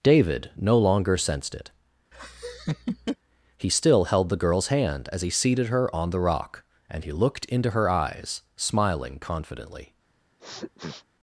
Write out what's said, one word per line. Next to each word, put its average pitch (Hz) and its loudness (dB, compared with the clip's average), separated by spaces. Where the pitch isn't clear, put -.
David 120 4
no 113 4
longer 95 4
sensed 73 -4
it. - -14
He - -4
still 120 4
held 95 2
the 98 0
girl's 90 0
hand 87 -2
as 92 -6
he 87 -4
seated 127 0
her 127 -2
on 82 0
the 90 -2
rock, - -2
and 82 -8
he 78 -8
looked 98 0
into 123 0
her 107 2
eyes, - -2
smiling 78 -2
confidently. - -10